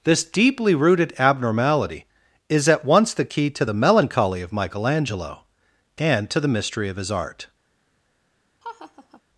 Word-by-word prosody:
This 160 0 +3
deeply 215 +5 +2
rooted 170 +2 +2
abnormality 125 - 0 0.4
is 155 0 +1
at 160 -1 +4
once 215 +1 +4
the - - -2
key 145 -1 -3
to - - -3
the 110 - -5
melancholy 95 -3 +2
of 90 0 -12
Michelangelo 105 - -4 0.5
and 140 -10 0
to 160 - -1
the 150 - -2
mystery 110 -3 -3
of 95 - -9
his 100 +1 -7
art. - - -8
140 Hz, 135 wpm, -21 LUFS, 105-160 Hz, 0.5 s, at